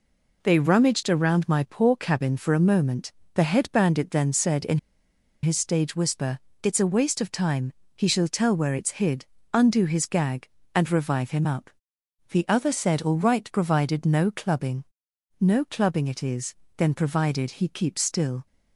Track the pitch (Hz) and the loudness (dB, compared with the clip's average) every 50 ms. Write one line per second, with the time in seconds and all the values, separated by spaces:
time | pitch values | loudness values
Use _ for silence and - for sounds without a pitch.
0 | _ _ _ _ _ _ _ _ _ 196 175 160 147 147 180 226 254 269 233 - | _ _ _ _ _ _ _ _ _ 2 4 4 4 4 4 4 4 4 2 0
1 | - - 175 151 160 160 170 175 165 - 156 147 143 _ - - 226 240 254 _ | 0 0 0 2 2 2 2 2 2 2 0 0 0 _ -2 0 2 2 2 _
2 | - - 160 135 139 131 135 131 - 160 156 160 175 196 202 190 147 131 123 123 | 0 -2 0 0 0 -2 -2 -2 0 0 2 2 4 4 4 2 2 0 -2 -4
3 | - - _ - - - _ - 160 151 170 254 - - - 233 196 180 160 147 | -8 -12 _ -20 -20 -4 _ 0 0 2 2 0 0 2 0 2 2 2 2 0
4 | 143 - - 151 143 139 135 - - 180 151 147 - - 160 151 _ _ _ _ | -2 -2 -2 0 0 0 -2 -2 -2 0 -2 -2 0 0 -2 -2 _ _ _ _
5 | _ _ _ _ _ _ _ _ - 160 160 - - - 175 160 156 147 - 170 | _ _ _ _ _ _ _ _ -4 -2 -2 -2 -4 -2 0 -2 0 -2 -2 -4
6 | 170 156 - - 143 131 131 - _ - - _ - 208 - - 202 180 180 226 | -4 -4 -4 -4 -4 -6 -6 -8 _ -20 -20 _ -4 -2 0 0 0 2 2 0
7 | 269 294 - - 233 - - - 185 165 143 135 127 131 - _ - - _ - | 0 0 -2 -4 -6 -6 -4 -2 -2 0 0 -2 -2 -6 -8 _ -20 -20 _ -2
8 | 208 185 - 190 170 165 - - 226 240 208 160 156 143 135 135 - - - - | -2 0 2 0 0 -2 0 0 0 0 2 0 0 -2 -2 -4 -6 -8 -4 -2
9 | 208 165 135 131 - _ - - - _ - 233 240 240 214 233 196 156 160 165 | -2 -2 -2 -4 -8 _ -20 -20 -10 _ 2 4 4 4 4 2 0 0 0 -2
10 | - - - 180 151 135 131 127 - _ _ _ - _ _ 180 170 160 170 165 | -4 -2 -2 -2 -2 -2 -4 -6 -10 _ _ _ -20 _ _ 0 0 2 0 0
11 | 147 151 143 131 127 - - 151 156 151 135 131 _ - _ _ _ _ _ _ | 0 0 -2 -2 -2 -2 -2 -2 -2 -2 -2 -4 _ -14 _ _ _ _ _ _
12 | _ _ _ _ _ _ - 180 170 - 202 240 - 302 277 - - 185 160 147 | _ _ _ _ _ _ -2 -2 2 2 0 0 0 -2 -4 -2 0 0 0 0
13 | - 160 160 160 180 233 247 226 - - - 202 180 165 160 151 147 139 156 151 | 0 -2 -2 2 2 0 0 0 -4 -4 -4 -2 0 2 2 0 2 0 -2 -2
14 | - 156 156 - 175 208 208 - - - 160 139 - 131 127 131 - _ _ _ | 0 2 2 2 2 0 -2 -4 -2 -2 -2 -2 -2 -6 -6 -8 -10 _ _ _
15 | _ _ _ _ _ _ _ _ 190 180 202 254 294 _ - - 214 190 165 165 | _ _ _ _ _ _ _ _ 2 2 2 2 0 _ -2 0 0 0 0 0
16 | 143 139 131 - 139 131 123 123 127 - - - - - _ - 170 156 143 - | -2 -2 -4 -4 -4 -4 -4 -4 -6 -10 -14 -16 -20 -20 _ 0 0 0 2 0
17 | 165 143 147 160 156 151 139 139 131 127 - - 185 165 _ - 190 143 - - | -2 0 0 0 0 0 0 -2 -4 -4 -4 -4 -4 -4 _ -4 -4 -4 -2 -4
18 | - - - 185 156 135 127 131 - _ _ _ _ _ _ | -6 -4 -2 -2 -2 -2 -4 -8 -10 _ _ _ _ _ _